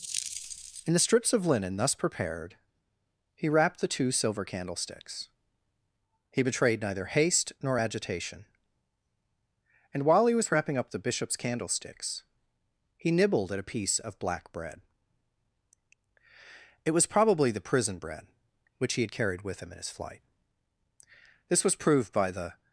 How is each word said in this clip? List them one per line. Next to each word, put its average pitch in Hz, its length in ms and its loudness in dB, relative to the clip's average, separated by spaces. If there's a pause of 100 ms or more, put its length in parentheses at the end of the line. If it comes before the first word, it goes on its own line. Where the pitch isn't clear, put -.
(880)
In 165 60 2
the 170 120 4
strips - 280 4
of 202 120 0
linen 98 320 2
thus 120 180 2
prepared 85 600 -4 (800)
he - 140 -4
wrapped 156 320 4
the 190 60 0
two 127 240 0
silver 104 340 0
candlesticks. - 840 -8 (1000)
He 135 140 0
betrayed 120 360 2
neither 98 260 -4
haste - 540 2
nor 131 200 -2
agitation; 104 680 -4 (1500)
and 139 120 -2
while 185 220 8
he 233 80 4
was 226 160 0
wrapping 156 260 2
up 123 140 -2
the 98 140 -6
Bishop's - 320 -2
candlesticks, - 880 -6 (720)
he 165 160 0
nibbled 170 380 2
at 98 80 -2
a - 140 -10
piece 101 260 -2
of 110 200 -10
black 90 340 -4
bread. 82 280 -10 (2000)
It 160 60 2
was 165 160 2
probably 185 440 4
the 104 160 -6
prison 107 320 0
bread 80 280 -12 (500)
which 127 160 -2
he 127 80 -2
had 107 100 -2
carried 95 300 -2
with 98 200 -10
him 87 120 -14
in 90 40 -18
his - 140 -12
flight. - 320 -14 (1300)
This - 160 2
was 190 100 2
proved 143 380 2
by 95 180 2
the 90 280 -8 (140)